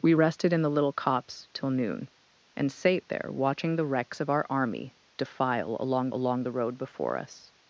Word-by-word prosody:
We 165 0 +7
rested 160 +3 +5
in 165 -2 +4
the 150 - +3
little 145 -1 +3
copse 125 -3 -1
till 135 - -3
noon, 130 -1 -1 0.5
and 140 -1 0
sate 185 +6 +2
there - - -4
watching 140 +5 0
the 165 -1 +1
wrecks 135 +2 -2
of 155 - -2
our 145 +1 +2
army 130 -3 -1 0.2
defile 120 -4 -1
along 130 -1 +1
along 125 -1 0
the 125 -1 -4
road 125 -1 -2
before 130 +1 -4
us. - - -11
135 Hz, 185 wpm, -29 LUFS, 125-155 Hz, 0.5 s, We